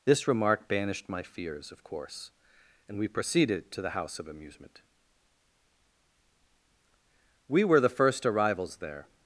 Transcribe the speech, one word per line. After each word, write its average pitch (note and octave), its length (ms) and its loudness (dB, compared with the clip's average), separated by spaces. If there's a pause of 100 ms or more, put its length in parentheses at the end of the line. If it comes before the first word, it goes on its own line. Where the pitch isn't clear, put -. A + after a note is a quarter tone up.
This C#3+ 220 4
remark G#2+ 400 2
banished G2+ 420 -4
my F#2 120 -6
fears, D#2+ 500 -12
of E2+ 120 -20
course, - 480 -14 (560)
and G2+ 100 -10
we G#2 100 -2
proceeded G#2+ 640 0
to - 100 -8
the F#2 100 -6
house E2+ 260 -6
of D#2+ 100 -12
amusement. D2+ 540 -18 (2750)
We E3 160 2
were E3 160 6
the B2 100 6
first - 360 2
arrivals G#2 520 0
there. D2 300 -12 (180)